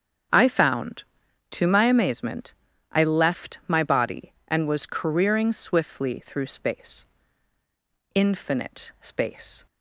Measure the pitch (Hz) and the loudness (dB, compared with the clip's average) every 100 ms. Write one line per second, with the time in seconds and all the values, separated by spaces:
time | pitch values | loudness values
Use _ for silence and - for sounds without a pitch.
0 | _ _ _ 175 247 - 147 123 - - | _ _ _ 4 4 4 2 2 -6 -12
1 | - _ _ _ _ - 175 196 233 247 | -20 _ _ _ _ -2 2 4 4 4
2 | 170 120 117 - - _ _ _ _ - | 2 -2 -6 -8 -12 _ _ _ _ 2
3 | 156 156 160 180 - - - 160 151 135 | 2 4 2 0 -12 -16 -2 0 2 2
4 | 120 - - _ _ 160 151 147 - - | 2 -4 -14 _ _ -2 0 -4 -4 -6
5 | 160 160 196 220 226 220 - 170 156 - | -2 0 0 0 -2 -4 -2 -2 -2 -6
6 | 135 117 - 143 135 - 123 - - - | -6 -6 -8 -8 -8 -4 -6 -6 -12 -20
7 | - _ _ _ _ _ _ _ _ _ | -20 _ _ _ _ _ _ _ _ _
8 | _ 196 202 196 - 131 - - - _ | _ 0 0 0 -4 -4 -4 -12 -16 _
9 | - - 113 - - - - _ | -10 -4 -4 -6 -16 -16 -20 _